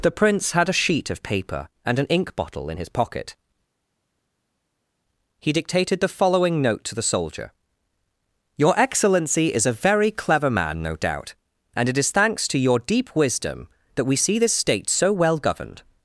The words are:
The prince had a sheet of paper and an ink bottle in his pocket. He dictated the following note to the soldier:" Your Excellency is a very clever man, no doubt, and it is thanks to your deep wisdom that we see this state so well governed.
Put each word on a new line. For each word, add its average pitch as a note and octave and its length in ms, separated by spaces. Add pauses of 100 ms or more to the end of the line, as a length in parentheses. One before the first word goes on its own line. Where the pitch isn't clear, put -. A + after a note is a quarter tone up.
The E3+ 100
prince G#3 420
had F3 140
a F3+ 120
sheet C#3 320
of F2+ 100
paper F#2 460 (180)
and B2 140
an C#3+ 80
ink F3 280
bottle D2 340
in D#2+ 100
his F2 100
pocket. - 480 (2000)
He D3+ 140
dictated F3+ 480
the F#3+ 80
following F3+ 540
note A#2 240
to - 80
the A2 140
soldier:" D#2+ 440 (1040)
Your D3+ 240
Excellency F3+ 720
is A2+ 140
a A#2+ 140
very G#3 300
clever D3+ 400
man, E2 320
no D#2+ 140
doubt, D2+ 380 (420)
and B2 140
it B2+ 80
is C#3 120
thanks G#3 380
to D3 100
your B2+ 220
deep B3 340
wisdom F2 540 (280)
that B2 100
we C3+ 100
see G3+ 220
this A3+ 160
state G#2+ 340
so F#3+ 240
well E3 240
governed. D#2 460 (220)